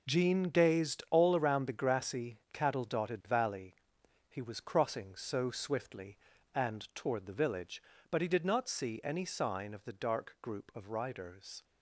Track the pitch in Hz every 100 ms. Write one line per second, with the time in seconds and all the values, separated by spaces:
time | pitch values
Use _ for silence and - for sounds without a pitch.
0 | - 151 180 185 180 170 165 165 151 -
1 | - 165 175 175 151 139 131 110 131 131
2 | - 131 120 113 _ - 147 135 120 117
3 | 107 110 101 120 113 98 92 _ _ _
4 | _ _ _ - 117 110 - 170 147 120
5 | 98 95 - 131 127 - - 135 - -
6 | 98 - _ _ _ - 123 110 - -
7 | 147 110 98 101 147 92 87 - - -
8 | _ 165 175 180 175 233 254 - 127 110
9 | - 165 180 - 127 95 104 104 - 101
10 | 120 113 107 - - 104 - 120 98 110
11 | 127 110 87 95 - - _ _